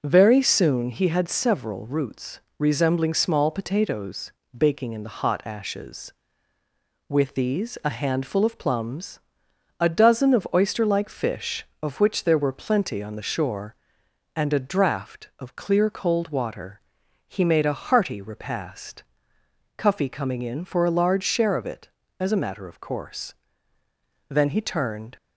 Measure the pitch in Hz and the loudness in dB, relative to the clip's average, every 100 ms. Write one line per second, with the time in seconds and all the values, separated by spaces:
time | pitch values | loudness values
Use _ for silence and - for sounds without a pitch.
0 | 143 175 202 262 254 - 170 127 120 117 | 6 8 8 8 4 4 4 4 -2 0
1 | 180 175 175 - 247 165 113 98 110 147 | 0 2 -2 -2 0 0 -2 -6 -6 -4
2 | 127 - - - _ _ 147 143 165 170 | -4 -8 -16 -18 _ _ 0 4 2 2
3 | 160 160 - 151 147 175 - 202 214 110 | 0 0 0 2 2 -2 -2 0 0 -2
4 | 98 - - _ _ 117 151 143 120 110 | -6 -10 -14 _ _ 2 2 2 -6 -6
5 | 104 - 123 104 - 107 98 - 69 - | -10 -2 0 0 -6 -10 -10 -10 -12 -14
6 | - _ _ _ _ _ _ _ _ _ | -18 _ _ _ _ _ _ _ _ _
7 | _ 143 139 - 127 147 233 - 147 113 | _ 0 0 0 -2 -2 -4 -4 -6 -2
8 | 139 131 131 202 226 - 151 120 113 143 | -2 -2 -2 0 0 0 -2 -2 -4 -8
9 | - - _ _ _ _ _ _ 170 165 | -12 -18 _ _ _ _ _ _ -2 6
10 | 220 233 269 247 - 180 196 - 214 202 | 6 6 4 2 2 0 2 0 0 0
11 | 208 - 120 90 - - - _ 151 - | -2 -4 -4 -2 -8 -10 -12 _ -8 2
12 | 208 - - 160 139 131 - 214 196 101 | 2 2 2 2 2 -4 0 0 0 -6
13 | 104 107 - - 143 101 104 _ _ _ | -6 -8 -6 -2 -2 -2 -8 _ _ _
14 | _ _ _ - 151 143 131 185 185 101 | _ _ _ -2 0 0 0 2 2 0
15 | - - - _ 131 - - 202 214 - | -8 -20 -20 _ -14 -12 0 2 2 0
16 | 175 170 165 143 117 101 90 101 _ _ | 0 0 0 -4 -4 -6 -12 -14 _ _
17 | _ _ _ - 175 160 147 147 - 247 | _ _ _ 0 2 4 2 -2 2 2
18 | - 104 98 104 - 117 92 - - - | 2 -6 -10 -12 -6 -6 -6 -14 -18 -18
19 | _ _ _ _ _ _ _ - 214 - | _ _ _ _ _ _ _ -2 0 0
20 | 135 - 135 123 120 127 180 180 175 170 | -4 -2 -4 -4 -4 -6 -4 0 0 2
21 | 175 190 - - 220 147 98 69 - _ | 0 0 -2 0 0 0 -4 -10 -16 _
22 | _ _ 190 202 113 98 92 - - 120 | _ _ -2 0 -2 -6 -12 -14 -8 -6
23 | 76 - - - _ _ _ _ _ _ | -6 -12 -14 -16 _ _ _ _ _ _
24 | _ _ _ 143 143 170 - 175 123 107 | _ _ _ 0 2 0 -2 -4 -4 -4
25 | 110 - _ | -10 -18 _